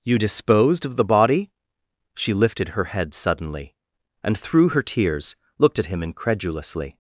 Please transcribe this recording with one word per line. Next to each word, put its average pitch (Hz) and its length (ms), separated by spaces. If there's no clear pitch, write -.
"You 120 140
disposed 113 680
of 127 100
the 117 80
body?" 113 460
She - 200
lifted 98 360
her 95 140
head 87 300
suddenly, 76 600
and 104 160
through 165 320
her 143 120
tears 82 540
looked 147 200
at 92 80
him 85 160
incredulously. 82 920